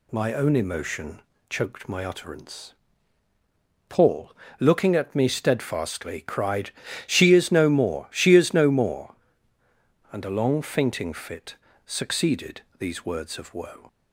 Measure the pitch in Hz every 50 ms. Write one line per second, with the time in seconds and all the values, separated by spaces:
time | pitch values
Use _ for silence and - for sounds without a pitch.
0 | _ _ - 110 107 113 113 143 143 147 147 127 104 90 87 78 76 - - -
1 | 80 76 - - _ _ _ _ _ _ - - 113 95 - - - - 98 92
2 | 95 92 82 - - - 73 76 - - - - - - _ _ _ _ _ _
3 | _ _ _ _ _ _ _ _ _ _ _ _ _ _ _ _ _ _ - -
4 | 175 117 78 73 - - _ _ - - - _ 127 143 170 - - 190 175 160
5 | 139 - - 143 131 127 - - - 147 127 110 - - 92 82 80 - - -
6 | - 85 85 78 - - - - 104 98 101 101 101 - _ - - - - -
7 | - - - - 180 180 180 180 170 - 180 165 156 151 147 139 127 95 76 71
8 | - - - - - 180 180 180 165 - - 170 151 143 139 135 117 90 71 69
9 | - - - _ _ _ _ _ _ _ _ _ _ _ _ _ _ _ _ _
10 | _ _ - 104 98 98 98 104 113 123 143 156 147 - - - 139 123 - -
11 | 101 85 80 - - - 85 85 _ - - _ _ _ _ _ _ - - -
12 | 131 - - - - 165 127 - 85 73 - - _ _ _ _ 98 90 85 -
13 | - 87 85 80 78 - - - 78 - - 87 - - - - - - _ _
14 | _ _